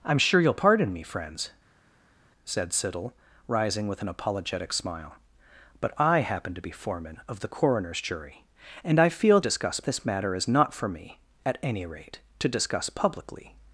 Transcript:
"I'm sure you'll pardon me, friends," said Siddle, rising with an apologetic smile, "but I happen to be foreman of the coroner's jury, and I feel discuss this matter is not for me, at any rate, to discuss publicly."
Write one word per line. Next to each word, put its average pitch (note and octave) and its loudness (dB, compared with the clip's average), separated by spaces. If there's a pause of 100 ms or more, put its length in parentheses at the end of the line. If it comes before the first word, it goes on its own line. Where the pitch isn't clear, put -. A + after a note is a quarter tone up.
"I'm D3+ 2
sure F3+ 6
you'll D3+ 4
pardon G3 4
me, E2+ -8
friends," D#2+ -8 (920)
said F2 -4
Siddle, F#2 -4 (340)
rising G#2+ 0
with G2 -4
an G2+ -4
apologetic F#2 -4
smile, D#2+ -8 (640)
"but - -2
I D#3+ 4
happen F2+ -4
to F2 -10
be F2 -8
foreman E2 -8
of G2+ -10
the - -6
coroner's G#2+ 0
jury, - -10 (380)
and D#3+ 4
I E3 8
feel G3+ 6
discuss - -2
this - -4
matter G2 0
is F#2 -2
not C#3+ 4
for - -4
me, F2 -10 (260)
at C3 -2
any G#2 -4
rate, D#2+ -14 (200)
to D3 2
discuss A2+ -2
publicly." - -6 (180)